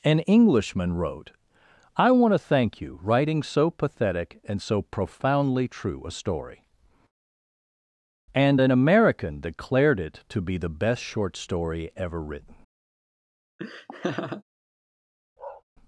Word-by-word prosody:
An 155 +2 +4
Englishman 160 - +4
wrote: 85 0 -6 0.7
"I 240 - +6
want 240 -5 +6
to - - +5
thank 130 -9 0
you 90 - -13
writing 140 +8 +1
so 150 +2 +1
pathetic 95 - -4
and 100 -2 -6
so 105 -3 -1
profoundly 135 +3 -1
true 65 - -8
a - - -10
story"; - - -8 1.7
and 140 0 +4
an 130 0 +5
American 130 - +4
declared 130 - +1
it 80 -5 -10
to - - -4
be 90 +1 -5
the 90 - -5
best 110 +10 -2
short 100 -7 -5
story 85 -2 -6
ever 85 -3 -7
written. 75 -1 -13
120 Hz, 115 wpm, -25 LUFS, 90-145 Hz, 1.7 s, I